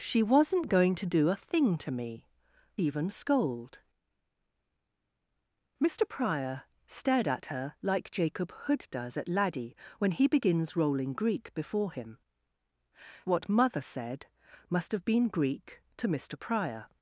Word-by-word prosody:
She 230 -2 +3
wasn't 300 - +5
going 185 -1 +5
to 190 - -4
do 165 -3 +4
a 190 - +2
thing 245 - +2
to 150 - -6
me, 120 -2 -7 0.5
even 155 +3 0
scold! 135 - 0 2.0
Mister 330 +8 +3
Pryor 140 - -3 0.2
stared 260 -4 +1
at 130 -2 -1
her 135 0 -6
like 190 -1 -1
Jacob 175 +1 -1 0.2
Hood 290 0 0
does 120 -2 -7
at - - -4
Laddie 175 -11 -1 0.2
when 200 -2 +3
he 265 +10 +4
begins 180 - +2
rolling 135 -4 +1
Greek 225 - -2
before 195 +4 -2
him, 115 -5 -11 1.0
what 180 0 0
mother 230 - +3
said 130 0 -6 0.4
must 180 -1 -1
have 205 -5 -3
been 235 +1 +4
Greek 160 - -3 0.2
to - - -1
Mister - - -3
Pryor. 170 - -3
180 Hz, 140 wpm, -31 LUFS, 135-225 Hz, 2.0 s, wasn't